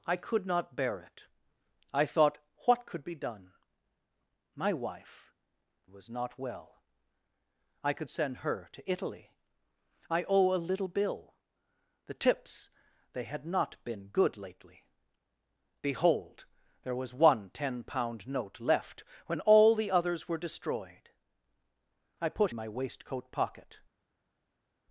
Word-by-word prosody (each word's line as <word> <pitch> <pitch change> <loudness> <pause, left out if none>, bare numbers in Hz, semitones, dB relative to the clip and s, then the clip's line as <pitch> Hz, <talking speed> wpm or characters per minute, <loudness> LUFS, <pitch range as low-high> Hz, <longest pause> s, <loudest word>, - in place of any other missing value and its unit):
I 175 +1 +2
could 195 +2 -2
not 175 -7 -1
bear - - -1
it. - - -20 0.7
I 145 +2 +4
thought 150 -1 +4 0.3
what 245 0 +4
could 165 -4 -8
be 170 +2 -7
done. 105 - -8 1.0
My - - +1
wife - - -8 0.6
was 100 +2 -14
not 120 +1 -6
well. 130 -2 -9 1.0
I 145 - +3
could 150 -1 -7
send 140 -6 0
her 150 - -4
to 190 - -6
Italy. 185 +1 -6 0.7
I 170 +1 +1
owe 190 -1 +5
a 170 -2 -3
little 190 +1 -1
bill. 200 +3 -2 0.7
The - - -8
tips - - +2 0.4
they 125 -2 -5
had 150 +4 -7
not 185 +3 0
been 110 -5 -7
good 100 - +2
lately. - - -15 0.9
Behold! 140 -5 +1 0.4
There 125 - -3
was 125 -1 -5
one 130 - +6
ten 130 -2 -4
pound 115 -4 -4
note 125 -7 -5
left - - 0 0.2
when - - -2
all 215 +1 +9
the 220 -2 -1
others 175 -1 +1
were 165 - 0
destroyed. 170 0 -3 1.1
I 165 - 0
put 205 +3 +2
my 110 -1 -6
waistcoat 130 +1 -5
pocket." - - -4
150 Hz, 130 wpm, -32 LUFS, 125-180 Hz, 1.1 s, all